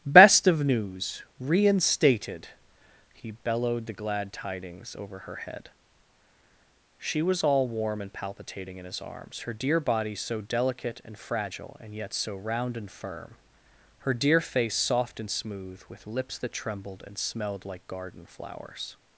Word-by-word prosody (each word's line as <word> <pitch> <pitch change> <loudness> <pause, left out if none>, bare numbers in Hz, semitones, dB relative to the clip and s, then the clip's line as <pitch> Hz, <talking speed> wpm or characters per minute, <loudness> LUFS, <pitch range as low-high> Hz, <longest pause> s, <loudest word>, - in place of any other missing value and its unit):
"Best 185 +7 +12
of 160 -5 +5
news! 100 -8 -1 0.2
Reinstated!" 160 - +4 0.7
He 115 - -12
bellowed 120 +1 -2
the 110 - -7
glad 105 -1 -4
tidings 95 -2 -9
over 95 -2 -10
her - - -10
head. - - -12 1.3
She 155 - -2
was 180 +1 +1
all 140 -3 +4
warm 110 -2 -3
and 100 0 -9
palpitating 95 -1 -9
in 90 - -12
his 90 - -6
arms, - - -11
her 120 - -6
dear 140 +9 +1
body 110 -6 -1
so 110 +3 -4
delicate 120 +2 -2
and 110 -2 -14
fragile - - -6
and 105 -1 -14
yet 105 -2 -7
so 105 -3 -2
round 115 +4 -3
and 105 -4 -8
firm, - - -12 0.6
her 135 - +1
dear 145 +7 +5
face 120 -9 -1
soft 120 -2 +1
and 110 -2 -7
smooth, 95 -3 -5
with - - -16
lips 130 +4 -5
that 125 - -6
trembled 100 -3 -7
and 100 0 -14
smelled 105 -4 -3
like 95 -1 -10
garden 95 -1 -10
flowers. - - -11
110 Hz, 155 wpm, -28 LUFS, 100-125 Hz, 1.3 s, Best